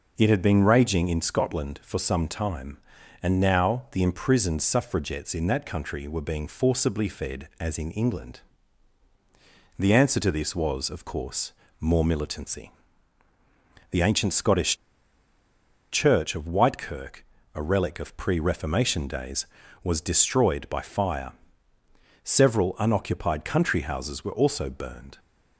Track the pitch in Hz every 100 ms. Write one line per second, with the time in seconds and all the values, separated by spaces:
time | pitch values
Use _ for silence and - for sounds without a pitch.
0 | _ - 110 104 101 101 101 120 117 95
1 | 90 82 - - - 82 71 71 - 98
2 | - 87 78 - 104 76 67 69 _ -
3 | - - 90 92 95 92 92 127 - 92
4 | 90 - - 131 90 78 - 123 - 87
5 | 71 71 71 90 85 135 - 82 73 73
6 | 71 80 76 78 76 - 127 123 131 104
7 | 85 - 69 67 - _ 80 76 78 98
8 | 120 90 62 - _ _ _ _ _ _
9 | _ _ _ _ _ _ _ - 98 113
10 | 139 - 98 78 73 87 78 67 - 82
11 | - 73 64 - - _ _ _ 80 82
12 | 80 78 76 - 71 - 55 _ _ _
13 | _ _ _ _ _ _ _ - _ 90
14 | 92 110 101 - - 92 82 - _ _
15 | _ _ _ _ _ _ _ _ _ -
16 | 151 104 78 - 78 90 113 - - 69
17 | 65 - _ _ _ - 78 98 85 78
18 | 76 - - 87 85 85 78 90 123 -
19 | 69 65 64 69 - - - - 92 82
20 | - 87 - 131 110 71 - 71 - -
21 | 95 71 65 - _ _ _ _ _ _
22 | _ _ - - 135 110 92 - 110 104
23 | - - 87 76 - 156 170 87 76 67
24 | 65 71 101 - 139 - 71 65 65 60
25 | 65 - _ _ _